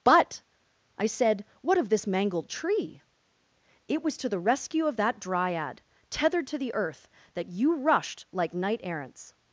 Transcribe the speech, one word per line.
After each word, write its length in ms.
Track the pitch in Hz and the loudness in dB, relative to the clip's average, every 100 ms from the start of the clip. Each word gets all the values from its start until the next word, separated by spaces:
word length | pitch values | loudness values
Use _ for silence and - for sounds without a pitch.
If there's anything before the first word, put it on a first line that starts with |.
"But," 380 | - 330 - - _ _ _ _ _ - | 8 6 6 -4 _ _ _ _ _ -4
I 80 | |
said, 400 | 220 - 226 208 - _ | -4 2 2 2 -4 _
"what 160 | 269 381 | 0 0
of 120 | 214 | 2
this 180 | 208 214 | 0 2
mangled 420 | 185 202 175 - | 0 0 -2 -6
tree? 540 | - 330 415 156 139 _ _ _ _ _ _ _ _ - | -6 -2 -2 -2 -12 _ _ _ _ _ _ _ _ -4
It 140 | 302 | -2
was 160 | 311 - | -2 -4
to 120 | 254 | -4
the 100 | 190 | 0
rescue 480 | 180 269 - 320 311 | 0 0 -2 0 0
of 100 | |
that 240 | 220 214 220 | 0 -2 -2
Dryad, 640 | 185 180 180 170 143 - _ _ _ | -4 -2 0 -2 -4 -10 _ _ _
tethered 380 | - 311 349 277 | 0 2 2 -2
to 100 | 285 | -4
the 160 | 254 | -2
earth, 360 | - 170 139 _ _ _ | -2 -4 -6 _ _ _
that 160 | - 175 | -10 -8
you 260 | 180 277 | 0 2
rushed 500 | 330 285 233 - - - | 2 2 2 0 -12 -8
like 220 | 185 170 | -2 -2
knight 260 | 175 190 233 | 0 -2 -2
errants. 520 | 180 160 131 - - _ _ | -4 -6 -8 -16 -20 _ _